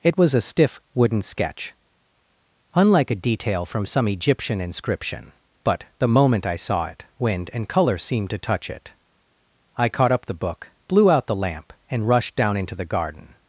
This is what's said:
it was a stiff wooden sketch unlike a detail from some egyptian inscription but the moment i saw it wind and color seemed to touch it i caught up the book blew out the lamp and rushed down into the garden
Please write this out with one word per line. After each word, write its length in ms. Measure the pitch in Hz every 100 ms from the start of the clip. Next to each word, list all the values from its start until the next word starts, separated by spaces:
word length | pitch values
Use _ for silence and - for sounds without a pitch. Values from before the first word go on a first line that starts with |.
it 140 | 170 170
was 160 | 170
a 80 | 131
stiff 400 | - - 147 - _
wooden 260 | 123 117 110
sketch 540 | - - 82 - - _ _ _ _ _ _ _ _ _ _
unlike 360 | 175 208 185 135
a 60 | 104
detail 500 | 123 113 113 92 87
from 200 | 113 98
some 220 | 135 110
egyptian 540 | 95 - 131 - 104
inscription 720 | 90 90 - 95 - 107 - _ _ _
but 220 | - 85 - _
the 100 | 123
moment 380 | 120 139 110 92
i 100 | 87
saw 300 | - 92 82
it 180 | - - _
wind 320 | 120 90 90
and 160 | 120 107
color 300 | 185 160 92
seemed 320 | - 123 101
to 80 | 104
touch 320 | - 101 -
it 240 | - - _ _ _ _ _ _ _ _ -
i 140 | 120
caught 200 | - 123
up 140 | 123
the 100 | -
book 360 | 87 90 82 - _ -
blew 220 | 185 202
out 160 | 147 -
the 100 | 98
lamp 380 | 95 78 - - _
and 180 | 123 110
rushed 260 | 123 -
down 220 | - 110 101
into 180 | 92
the 120 | 90 87
garden 480 | 92 78 76 80 _